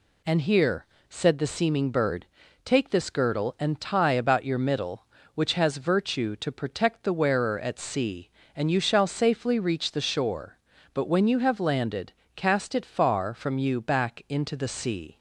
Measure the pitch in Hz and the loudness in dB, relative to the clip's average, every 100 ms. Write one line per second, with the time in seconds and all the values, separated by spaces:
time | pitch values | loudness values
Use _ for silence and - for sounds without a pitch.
0 | _ _ - 165 147 208 139 82 - _ | _ _ 0 0 4 4 4 0 -8 _
1 | _ - 175 147 151 - 170 147 139 123 | _ 2 2 4 -4 0 0 2 0 2
2 | 107 87 - _ - _ - 262 262 185 | 0 -2 -10 _ -20 _ 2 2 2 -2
3 | - - 123 107 110 - 151 151 - 196 | 0 0 0 0 -4 -2 -4 -4 -2 2
4 | 165 123 120 127 135 127 131 135 90 101 | 2 2 2 0 0 -2 0 -2 -2 -8
5 | _ - - - 156 180 160 139 131 190 | _ -20 -12 -4 -2 0 0 0 -2 -2
6 | - - 110 104 - - 139 - 226 - | -2 -4 -4 -4 -8 -6 -8 0 -2 0
7 | 208 165 147 131 117 104 123 - - 139 | -4 0 2 2 0 -2 -6 -8 -8 -4
8 | 117 90 90 _ - - 151 185 - 208 | -4 -6 -14 _ -18 -4 0 0 2 2
9 | 190 - 233 220 240 233 180 165 - 147 | 2 2 0 0 0 0 0 -2 -2 -4
10 | - - 120 82 64 _ _ _ - - | -4 -2 -2 -4 -10 _ _ _ -8 -4
11 | - 175 214 247 262 214 170 135 117 101 | 0 2 4 2 0 0 0 0 0 -4
12 | 90 _ _ - 190 202 - 254 - - | -8 _ _ -4 0 0 -2 -6 -4 0
13 | 147 101 95 117 143 135 135 123 113 135 | 2 2 -2 -4 -4 -2 0 -2 0 0
14 | 120 - - 143 147 139 131 - 127 98 | 0 -6 -6 -4 -4 -4 -6 -4 -4 -4
15 | 78 - | -8 -16